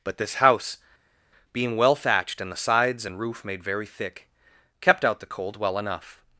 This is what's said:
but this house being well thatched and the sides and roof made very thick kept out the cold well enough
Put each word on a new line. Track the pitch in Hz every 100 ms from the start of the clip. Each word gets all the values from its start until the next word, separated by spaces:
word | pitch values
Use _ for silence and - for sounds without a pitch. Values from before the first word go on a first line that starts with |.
but | - -
this | 107
house | - 135 113 - - _ _ _ _ _ _ _
being | 123 123 113
well | 123 143
thatched | 131 101 90 -
and | 95
the | 87
sides | - 113 123 120
and | 110 92
roof | 117 113
made | 101 95
very | 92 101 107
thick | - 98 - _ _ _ _ _ _
kept | - 190
out | 127 107
the | 98
cold | - 95 104
well | 101 98
enough | 104 87 - - _